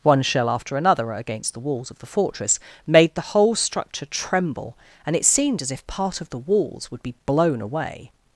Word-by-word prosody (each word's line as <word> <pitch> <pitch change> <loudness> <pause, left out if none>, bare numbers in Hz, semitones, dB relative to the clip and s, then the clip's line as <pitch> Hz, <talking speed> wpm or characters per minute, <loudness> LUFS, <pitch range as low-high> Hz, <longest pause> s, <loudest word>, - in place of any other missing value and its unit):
One 145 -3 +5
shell 125 -2 +1
after 120 +3 -4
another 150 -8 +2
against 110 0 -6
the - - -13
walls 130 -1 -6
of - - -21
the - - -17
fortress - - +1 0.3
made 160 0 +7
the 175 +5 -4
whole 210 +2 +6
structure 145 -7 -2
tremble, 155 -9 -3 0.3
and 150 +2 -1
it - - +1
seemed 280 -6 +5
as 135 - -4
if 130 - -9
part 195 -2 -5
of 170 - -13
the 130 - -8
walls 200 - -1
would 120 0 -14
be 125 -1 -9
blown 145 -3 +2
away. 100 - -7
145 Hz, 200 wpm, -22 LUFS, 120-175 Hz, 0.3 s, made